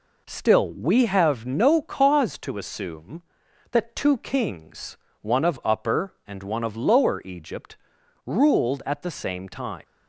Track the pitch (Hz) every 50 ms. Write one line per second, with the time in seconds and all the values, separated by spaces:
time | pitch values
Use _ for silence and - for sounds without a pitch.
0 | _ _ _ _ _ - - - - 240 208 139 101 85 82 85 101 147 208 254
1 | 247 202 185 196 170 156 139 113 113 123 131 156 220 277 330 320 - - - -
2 | 277 277 294 294 262 151 - - - - 113 101 95 - - - 101 90 82 78
3 | 78 90 131 175 _ _ _ _ _ _ _ _ _ _ - - - - _ -
4 | - 294 285 - - - - 277 233 139 98 80 80 85 - - - - - _
5 | _ _ _ _ - 107 117 131 151 175 147 - - 110 110 104 _ 113 117 151
6 | 196 190 _ _ _ - 101 95 95 98 104 117 117 113 101 110 120 165 226 277
7 | 269 151 101 92 - 95 90 87 - - 90 107 - _ - _ _ _ _ _
8 | _ _ _ _ _ 120 143 208 277 302 269 160 123 120 139 135 - 131 147 -
9 | - 180 - - - 98 92 90 92 95 - - 127 113 95 78 - _ _ _
10 | _